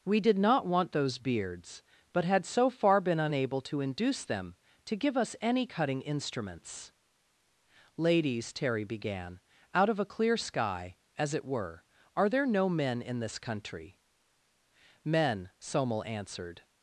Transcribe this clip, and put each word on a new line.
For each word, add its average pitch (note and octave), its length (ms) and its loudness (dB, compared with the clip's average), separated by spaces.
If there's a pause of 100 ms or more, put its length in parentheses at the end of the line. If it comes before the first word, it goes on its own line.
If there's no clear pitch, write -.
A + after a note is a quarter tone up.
We G#3 160 4
did G#3 180 4
not G#3+ 280 4
want F3+ 260 2
those C3+ 280 0
beards, G2 640 -4 (280)
but F3 140 0
had F#3+ 200 2
so B3+ 240 2
far G3+ 320 4
been F3 180 2
unable C3+ 420 0
to C#3+ 200 -4
induce E3 440 -2
them F#2 300 -4 (300)
to A3 100 -2
give B3 200 0
us A#3 260 0
any B3 260 0
cutting C3+ 360 -2
instruments. B2+ 920 -6 (1040)
"Ladies," D#3 560 2
Terry A2+ 320 -2
began, G2 560 -6 (320)
out G3 160 4
of G#3 100 -2
a G#3 60 0
clear A3+ 320 0
sky, F#2 600 -4 (200)
as D3 160 -2
it D3 100 -4
were, G2+ 400 -6 (320)
"are G3+ 140 4
there C4+ 180 2
no F#3+ 220 2
men C#3 320 0
in A#2+ 180 -6
this A2 200 -6
country?" F#2+ 600 -8 (1040)
"Men?" C#3+ 460 2 (100)
Somel A#2+ 460 -2
answered. G2 580 -8 (200)